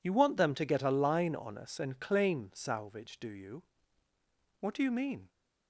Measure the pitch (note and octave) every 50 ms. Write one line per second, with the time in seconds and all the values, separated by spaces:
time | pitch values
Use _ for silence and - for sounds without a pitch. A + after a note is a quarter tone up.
0 | - F3+ F#3+ A#3+ C#4+ C#4+ C4+ G3 F3+ D3 C3+ - D#3+ C3+ D3+ C3 C3+ C3+ C3+ C#3
1 | C#3+ C#3+ D#3 E3+ F3 E3+ C#3+ - - A#2 G#2 - - - - - D3+ C3+ C3 -
2 | - - G3+ G3+ G3+ G3 F3 C3+ G#2+ F#2 - - - C#3 A#2 G#2+ G#2 G#2 G#2 A2
3 | A#2 - - _ A#2+ A2+ G#2 G2 F#2+ G2 A#2 E3 - _ _ _ _ _ _ _
4 | _ _ _ _ _ _ _ _ _ _ _ _ - G3+ - - C#4 C4 A#3+ A#3+
5 | C4+ C#4 A#3 G#2 F#2+ - _ _ _ _ _ _ _